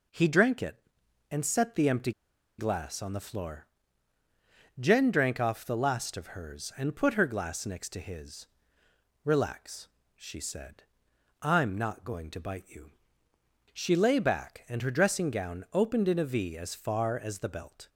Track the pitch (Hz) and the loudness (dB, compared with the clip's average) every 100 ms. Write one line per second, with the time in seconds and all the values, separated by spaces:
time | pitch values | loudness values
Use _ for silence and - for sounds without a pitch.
0 | _ - 165 165 240 254 82 - _ _ | _ 2 4 6 6 2 -4 -6 _ _
1 | _ _ _ 147 - - 233 - 143 123 | _ _ _ -4 0 2 2 4 2 2
2 | 127 107 _ _ _ - 107 92 78 - | -2 -6 _ _ _ -4 -2 -2 -4 -8
3 | 98 101 - 104 85 76 _ _ _ _ | -6 -6 -6 -6 -6 -10 _ _ _ _
4 | _ _ _ _ _ _ _ - 127 240 | _ _ _ _ _ _ _ -4 4 6
5 | 269 160 131 123 117 110 - 117 135 120 | 6 4 2 2 0 0 -4 0 0 0
6 | - - 85 95 78 73 - - 139 151 | -4 -10 -10 -12 -10 -12 -12 -6 -6 0
7 | 277 214 160 107 85 85 107 90 - 90 | 0 2 0 0 -4 -6 -8 -8 -10 -12
8 | 80 85 73 - - _ _ _ _ _ | -10 -12 -12 -16 -20 _ _ _ _ _
9 | _ _ 147 151 92 - - - - _ | _ _ 2 2 2 -4 -14 -16 -16 _
10 | _ _ - - - - 65 - _ _ | _ _ -14 -10 -8 -10 -14 -18 _ _
11 | _ _ _ _ 147 175 120 95 110 - | _ _ _ _ 2 2 2 0 -2 -4
12 | - 90 80 92 85 95 - - 73 _ | -8 -8 -8 -8 -8 -8 -10 -20 -20 _
13 | _ _ _ _ _ _ _ - - 170 | _ _ _ _ _ _ _ -8 2 4
14 | 220 277 143 82 - - - 120 127 127 | 6 4 4 0 -4 -18 -8 -4 -2 2
15 | 196 - 165 113 90 87 - 180 220 240 | 2 2 0 -2 -4 -8 -2 2 2 2
16 | 190 170 147 123 90 80 87 - - 110 | 2 2 0 0 -2 -6 -10 -6 -2 0
17 | 113 120 110 104 107 85 82 - - | 0 -2 -6 -6 -6 -8 -12 -20 -20